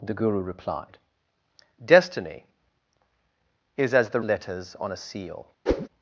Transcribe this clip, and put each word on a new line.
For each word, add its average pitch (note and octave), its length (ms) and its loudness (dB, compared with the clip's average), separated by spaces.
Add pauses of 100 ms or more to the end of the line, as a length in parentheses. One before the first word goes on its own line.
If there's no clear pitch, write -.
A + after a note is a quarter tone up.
The G#2+ 120 -4
Guru G#2 260 0
replied, F2+ 560 -8 (840)
'Destiny B2 640 4 (1300)
is C3 160 0
as A#2+ 160 6
the A#2+ 140 0
letters F#2+ 540 -4
on G2 160 -6
a F2+ 40 -8
seal. - 500 -12 (540)